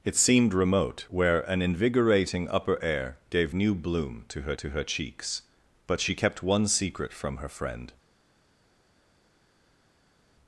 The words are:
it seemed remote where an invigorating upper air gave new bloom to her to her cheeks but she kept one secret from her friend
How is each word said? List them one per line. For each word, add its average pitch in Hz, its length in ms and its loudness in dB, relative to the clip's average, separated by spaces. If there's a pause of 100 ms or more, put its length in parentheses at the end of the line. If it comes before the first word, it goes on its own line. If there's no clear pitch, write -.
it 101 120 -2
seemed 120 400 4
remote 92 560 2
where 87 300 4
an 92 200 -2
invigorating 98 880 2
upper 95 340 -2
air 69 340 -4 (120)
gave 85 260 0
new 101 220 2
bloom 78 540 -4
to 71 140 -10
her 71 140 -4
to 73 140 -8
her 73 120 -4
cheeks - 600 -8 (440)
but 87 140 -2
she 92 160 -2
kept - 260 -2
one 101 240 2
secret 90 460 -4
from 71 240 -8
her 69 120 -10
friend 60 440 -10 (2500)